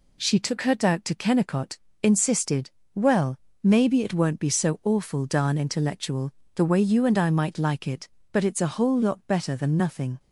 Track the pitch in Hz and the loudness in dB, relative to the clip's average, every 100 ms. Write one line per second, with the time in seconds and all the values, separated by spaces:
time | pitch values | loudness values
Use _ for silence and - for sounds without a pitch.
0 | _ _ - 208 - 247 254 262 196 170 | _ _ 0 0 0 -4 -2 2 2 0
1 | - 165 208 254 196 135 135 - - _ | -4 -4 0 0 0 -4 -6 -12 -20 _
2 | 214 208 - 220 - 139 131 _ _ 196 | 2 2 2 -2 0 -2 -4 _ _ 0
3 | 254 233 135 135 - _ 196 214 254 254 | 2 2 0 -4 -16 _ 2 4 4 2
4 | 226 175 160 156 151 - 170 156 208 214 | 0 0 0 0 -2 0 -2 -2 -2 -2
5 | - 143 135 151 143 151 143 - 147 - | -2 -6 -2 0 0 0 -2 -2 -2 -4
6 | - 131 135 - - - 170 180 202 220 | -6 -6 -6 -10 -12 -2 2 2 2 2
7 | 254 202 170 160 156 160 156 143 - 131 | 2 2 2 2 0 -2 -2 -2 -6 -8
8 | - - _ 208 190 - 165 - 247 262 | -12 -20 _ -2 0 -2 -4 0 0 2
9 | 214 - - 185 160 131 143 160 180 - | 0 -4 -2 -2 -2 -4 0 0 0 -4
10 | 131 127 _ | -8 -8 _